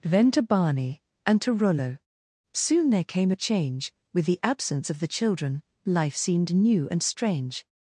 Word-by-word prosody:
Then 195 +9 +5
to 300 - +3
Barney 150 - 0 0.2
and 210 0 +5
to 250 - +1
Rollo 150 - 0 0.5
Soon 320 -1 +3
there 200 -7 +3
came 185 +3 0
a 190 - +1
change. 150 - -2 0.2
With 175 -3 0
the 180 0 +1
absence 175 - -1
of 160 -2 -5
the 165 - -2
children 155 -8 -2 0.2
Life 165 -7 0
seemed 175 -1 0
new 195 -6 +4
and 170 -1 -1
strange. 145 - -2
180 Hz, 170 wpm, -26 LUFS, 150-215 Hz, 0.5 s, Then